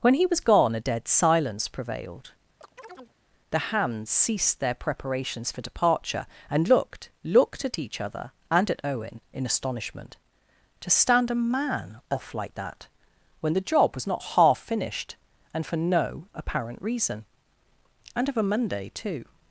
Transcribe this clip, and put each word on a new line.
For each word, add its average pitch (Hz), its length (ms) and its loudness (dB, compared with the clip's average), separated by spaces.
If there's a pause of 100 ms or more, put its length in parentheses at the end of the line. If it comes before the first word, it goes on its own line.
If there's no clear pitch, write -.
When 254 140 6
he 339 100 4
was 359 140 0
gone 156 340 6
a 113 80 -2
dead 117 260 -2
silence 156 600 2
prevailed. 117 640 -10 (1200)
The 156 80 0
hands 123 500 -2
ceased - 500 0
their 123 140 -2
preparations 131 800 -4
for - 100 -10
departure - 640 0 (240)
and 156 180 2
looked - 440 2 (120)
looked 208 400 4
at 254 140 -4
each 127 240 -8
other 104 300 -8 (180)
and 180 200 4
at 165 120 0
Owen 123 380 -6 (140)
in 131 120 -4
astonishment. 120 680 -6 (640)
To - 100 -10
stand 247 400 4
a 240 60 0
man 233 600 -2 (120)
off - 240 -4
like 104 220 -4
that - 320 -10 (540)
when 160 100 0
the 190 160 -2
job 269 260 4
was - 140 -8
not - 160 -4 (120)
half 156 220 8
finished - 600 -6 (360)
and 160 120 -4
for 170 100 -4
no 160 580 0
apparent 120 480 -6
reason: 214 440 -4 (880)
and 262 140 0
of 247 80 -4
a 214 60 0
Monday, 196 500 -2
too. 165 320 -6 (240)